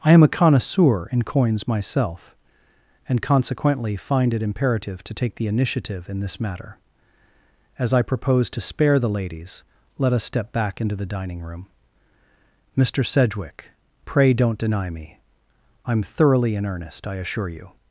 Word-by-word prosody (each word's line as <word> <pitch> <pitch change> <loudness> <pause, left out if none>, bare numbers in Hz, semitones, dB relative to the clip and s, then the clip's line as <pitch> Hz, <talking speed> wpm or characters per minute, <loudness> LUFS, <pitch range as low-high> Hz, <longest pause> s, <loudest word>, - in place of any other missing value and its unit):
I 160 +1 +8
am 165 -1 +11
a - - +10
connoisseur 140 - +4
in 125 -1 +1
coins 115 -4 0
myself 105 - -2 0.7
and 125 -3 0
consequently 130 -4 +1
find 125 +3 0
it 115 - -2
imperative 105 -4 -2
to 110 - -9
take 120 0 -3
the 115 - -4
initiative 105 -5 -2
in 100 0 -5
this 100 -1 -5
matter. 100 -6 -7 1.0
As 125 0 0
I 125 - +5
propose 125 +1 0
to - - -5
spare 145 -2 +3
the 120 -4 0
ladies, 90 -4 -7 0.4
let 130 -2 +2
us 120 -3 +1
step 120 -3 -2
back 110 -2 -3
into 105 -2 -2
the 100 0 -6
dining 95 -3 -7
room. 85 +3 -12 1.1
Mister 135 +1 +2
Sedgwick, 110 - 0 0.4
pray 135 -2 +4
don't 115 -3 +1
deny 105 -4 -2
me; 80 -2 -13 0.7
I'm 115 -3 0
thoroughly 125 -2 +3
in 100 0 -3
earnest, 85 -6 -8
I 100 -2 -6
assure 95 +1 -4
you." 80 -1 -14
110 Hz, 160 wpm, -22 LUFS, 100-130 Hz, 1.1 s, am